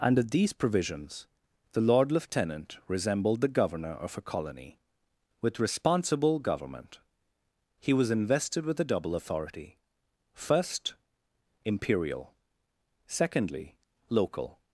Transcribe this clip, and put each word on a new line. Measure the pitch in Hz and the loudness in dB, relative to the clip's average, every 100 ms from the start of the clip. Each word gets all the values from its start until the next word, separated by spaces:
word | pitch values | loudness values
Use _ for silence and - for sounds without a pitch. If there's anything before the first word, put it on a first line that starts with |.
Under | 123 127 | 6 4
these | 117 156 202 | 4 2 2
provisions | - 123 104 85 78 73 - - _ _ _ _ | 2 2 2 0 -6 -10 -16 -18 _ _ _ _
the | 117 | 0
Lord | 113 123 135 | 4 6 4
Lieutenant | 160 - 139 82 78 78 - - | 0 -2 -4 -2 -6 -12 -18 -4
resembled | 92 104 101 101 117 | -2 0 2 2 2
the | 139 | 2
Governor | 131 95 82 80 | 2 0 -2 -8
of | 80 87 - | -8 -8 -10
a | |
colony | - 90 78 65 65 _ _ _ _ _ _ _ | -6 -6 -6 -12 -18 _ _ _ _ _ _ _
with | 117 - | -4 0
responsible | 110 - 160 175 170 143 151 156 | -2 2 2 2 2 2 2 0
government. | 120 73 67 64 - - _ _ _ _ _ _ _ _ | -2 -4 -6 -12 -16 -20 _ _ _ _ _ _ _ _
He | - | 0
was | 135 120 | 2 4
invested | 113 104 143 - 170 | 2 2 0 0 -4
with | 156 160 | -2 -4
a | |
double | 147 98 82 | 0 -2 0
authority | 85 - 80 78 85 73 _ _ _ _ _ _ | -4 -2 -4 -4 -10 -16 _ _ _ _ _ _
first, | - - 156 175 - - - _ _ _ _ _ _ | -16 0 0 0 -6 -8 -10 _ _ _ _ _ _
Imperial; | 110 101 - 98 78 65 65 _ _ _ _ _ _ _ | -4 -2 0 0 0 -6 -10 _ _ _ _ _ _ _
secondly, | _ - 170 143 95 67 - _ _ _ _ | _ 0 0 2 -2 -6 -10 _ _ _ _
Local. | 113 92 - 62 - _ | 2 2 -2 -8 -12 _